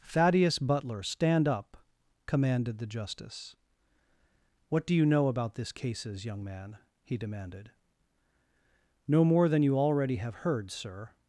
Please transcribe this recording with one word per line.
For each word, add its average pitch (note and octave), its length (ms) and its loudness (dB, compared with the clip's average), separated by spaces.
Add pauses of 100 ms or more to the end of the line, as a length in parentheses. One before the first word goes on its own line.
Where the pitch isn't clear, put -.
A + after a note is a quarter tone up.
"Thaddeus F3 580 4
Butler, B2+ 440 -2
stand D#3+ 440 2
up!" A2+ 300 -4 (480)
commanded B2 520 0
the A2+ 80 -8
justice. G#2+ 680 -12 (1120)
"What D#3+ 180 -2
do F3 100 0
you D#3 100 4
know D3 220 4
about A#2+ 280 -2
this A#2 160 -8
cases, A2 540 -8
young G2+ 200 -8
man?" G2 340 -12 (260)
he B2 140 -6
demanded. G#2 540 -10 (1400)
"No D#3 180 6
more E3 240 6
than D3+ 140 4
you C3+ 140 4
already C#3 400 0
have A#2 180 -6
heard, A2+ 360 -4
sir." G2+ 400 -12 (180)